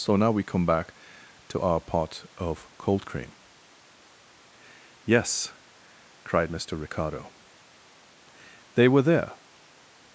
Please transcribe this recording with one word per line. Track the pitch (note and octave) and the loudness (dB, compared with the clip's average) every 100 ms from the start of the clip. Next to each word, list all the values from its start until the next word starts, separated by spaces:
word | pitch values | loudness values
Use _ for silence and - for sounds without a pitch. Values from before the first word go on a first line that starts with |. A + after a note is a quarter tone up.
So | - | 2
now | G2+ A2 | 2 4
we | G#2+ | 0
come | F#2 F#2 | -2 0
back | F2 D#2+ - - - - - - - | 2 0 -2 -16 -20 -20 -20 -20 -10
to | - | -4
our | F#2 E2 | 0 0
pot | - E2+ D#2+ - - - | 0 -4 -4 -10 -20 -10
of | F2 D#2 - - | -8 -8 -12 -8
cold | - G2+ | -2 -2
cream." | - - - - - - - - - - - - - - - - - - - - | -4 -12 -12 -20 -20 -20 -20 -20 -20 -20 -20 -20 -20 -20 -20 -20 -20 -20 -20 -12
"Yes!" | - A2+ - - - - - - - - - - | 2 2 2 -6 -8 -12 -20 -20 -20 -20 -20 -20
cried | - F2 E2 | -2 0 0
Mister | E2 - E2 | -6 -8 -8
Ricardo. | D2+ - D#2+ D2 - - - - - - - - - - - - - - - | -8 -6 -6 -8 -14 -20 -20 -20 -20 -20 -20 -20 -20 -20 -20 -20 -20 -20 -4
"They | - B2 | 4 6
were | C#3 C3+ | 6 4
there." | E3 - - - - - - - - - | 0 0 -12 -20 -20 -20 -20 -20 -20 -20